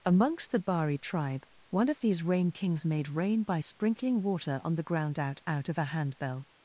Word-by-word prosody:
Amongst 230 - +4
the 240 - +3
Bari 165 -6 +1
tribe 140 -4 -3 0.2
one 225 +9 +3
of 300 - -2
these 195 -8 +2
Rain 180 0 +3
Kings 165 -1 -1
made 155 -3 0
rain 200 +9 +1
by 185 -5 0
sprinkling 225 +8 +1
water 160 -9 -1
on 165 0 0
the 165 - -2
ground 155 -2 -1
out 140 -1 -3
out 150 -2 -1
of 170 - -4
a 165 - +2
handbell. 140 -3 -4
165 Hz, 200 wpm, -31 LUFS, 150-195 Hz, 0.2 s, Amongst